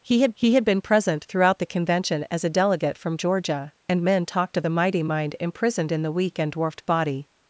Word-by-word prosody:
He 245 0 +2
had 270 -4 +3
he 235 +2 +3
had 260 -4 +4
been 195 -3 +3
present 190 -8 +2
throughout 185 0 +3
the 175 - -2
convention 175 -2 -1
as 170 -1 -3
a 170 - +1
delegate 180 -4 +1
from 165 -2 -5
Georgia, 160 -5 -2
and 180 -1 +1
men 185 0 +2
talked 180 +1 -2
of 175 - 0
the 170 - -1
mighty 170 +1 +1
mind 155 -1 -2
imprisoned 170 0 -2
in 160 -1 -1
the 155 - -2
weak 180 +1 -2
and 155 -2 -1
dwarfed 160 +1 -4
body. 150 -5 -1
175 Hz, 225 wpm, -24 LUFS, 160-190 Hz, -, had